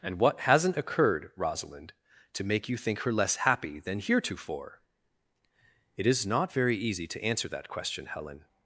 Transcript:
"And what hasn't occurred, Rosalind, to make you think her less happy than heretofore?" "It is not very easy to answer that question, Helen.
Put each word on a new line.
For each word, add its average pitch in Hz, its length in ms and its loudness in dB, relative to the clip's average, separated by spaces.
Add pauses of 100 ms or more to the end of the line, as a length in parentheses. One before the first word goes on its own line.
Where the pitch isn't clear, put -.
"And 92 180 -6
what 131 220 6
hasn't 160 360 6
occurred, 98 580 2
Rosalind, 78 580 -6 (400)
to - 100 -4
make 104 260 0
you 123 80 -2
think 107 220 -2
her 120 140 0
less 104 240 2
happy 80 420 0
than 95 200 -6
heretofore?" 98 800 -4 (1160)
"It 101 100 2
is 123 180 2
not 127 260 0
very 123 260 2
easy 92 300 -4
to - 160 -10
answer 110 260 -2
that 71 180 -8
question, - 400 -8
Helen. 76 380 -10 (200)